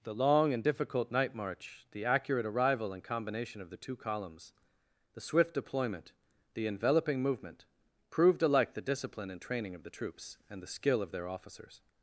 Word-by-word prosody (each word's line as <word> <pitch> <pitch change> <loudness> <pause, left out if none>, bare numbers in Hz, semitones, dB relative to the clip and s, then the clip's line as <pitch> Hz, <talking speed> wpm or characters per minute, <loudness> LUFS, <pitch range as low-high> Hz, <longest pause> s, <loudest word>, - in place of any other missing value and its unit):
The 110 -2 -8
long 145 +5 +6
and 120 -3 -2
difficult 145 -5 0
night 130 0 +1
march, 95 -5 -8
the 105 - -7
accurate 125 -1 +2
arrival 115 -2 +2
and 95 - -11
combination 115 -1 -5
of 90 - -12
the - - -12
two 130 -1 -8
columns, 105 -8 -7 0.6
the - - -14
swift 170 +1 +3
deployment, 130 - -3 0.4
the 110 -1 -3
enveloping 140 +7 +2
movement, 135 -2 -3 0.4
proved 175 +2 +6
alike 145 -4 +4
the - - -5
discipline 130 -7 -4
and 90 -2 -11
training 110 -7 -4
of 85 - -15
the - - -13
troops - - -9
and - - -11
the - - -13
skill - - +1
of - - -6
their 90 - -6
officers. 95 0 -12
120 Hz, 180 wpm, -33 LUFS, 105-140 Hz, 0.6 s, long